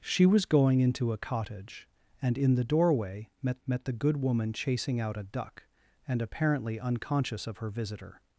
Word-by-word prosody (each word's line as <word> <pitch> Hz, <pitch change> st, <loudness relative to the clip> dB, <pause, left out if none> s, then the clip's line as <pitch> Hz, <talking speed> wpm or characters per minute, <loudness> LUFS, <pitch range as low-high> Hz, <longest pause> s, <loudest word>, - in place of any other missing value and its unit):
She 180 Hz, -, +5 dB
was 195 Hz, +1 st, +6 dB
going 135 Hz, -3 st, +6 dB
into 125 Hz, -2 st, +2 dB
a -, -, -5 dB
cottage, 110 Hz, -2 st, -7 dB, 0.4 s
and 125 Hz, -2 st, +1 dB
in 135 Hz, -1 st, +4 dB
the 125 Hz, -, +1 dB
doorway 115 Hz, -, +1 dB
met 125 Hz, -1 st, -2 dB
met 130 Hz, 0 st, -2 dB
the 130 Hz, -, -3 dB
good 145 Hz, +6 st, +1 dB
woman 115 Hz, -5 st, 0 dB
chasing 125 Hz, +1 st, -2 dB
out 110 Hz, -2 st, -4 dB
a 105 Hz, -, -6 dB
duck, 95 Hz, -, -9 dB, 0.4 s
and 125 Hz, -2 st, -1 dB
apparently 115 Hz, -2 st, -1 dB
unconscious 125 Hz, 0 st, -2 dB
of 115 Hz, -1 st, -9 dB
her 110 Hz, -1 st, -5 dB
visitor. 105 Hz, -1 st, -8 dB
125 Hz, 180 wpm, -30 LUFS, 110-135 Hz, 0.4 s, was